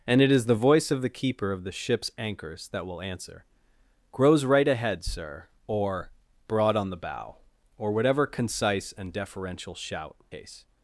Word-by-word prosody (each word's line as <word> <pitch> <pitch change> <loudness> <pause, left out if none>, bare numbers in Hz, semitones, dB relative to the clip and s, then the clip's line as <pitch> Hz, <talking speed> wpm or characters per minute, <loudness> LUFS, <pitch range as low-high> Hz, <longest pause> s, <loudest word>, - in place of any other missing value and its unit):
And 125 +2 +6
it 135 0 +7
is 135 -4 +5
the 120 0 +5
voice 150 +7 +5
of 140 -3 +1
the 125 - -1
keeper 130 -8 -3
of 95 -2 -6
the 95 - -8
ship's - - -2
anchors 105 -3 -8
that - - -6
will 90 -2 -10
answer: 90 -1 -10 0.7
"Grows 145 +1 +6
right 140 +2 +5
ahead, 115 - 0
sir," - - -9 0.2
or 100 -5 -3 0.4
"Broad 110 0 +3
on 100 -2 -1
the 90 - -8
bow," - - -10 0.4
or 105 -1 -3
whatever 135 +7 +3
concise 110 -7 -2
and 95 -3 -11
deferential 95 -2 -8
shout - - -9
case. - - -16
110 Hz, 170 wpm, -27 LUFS, 95-130 Hz, 0.7 s, it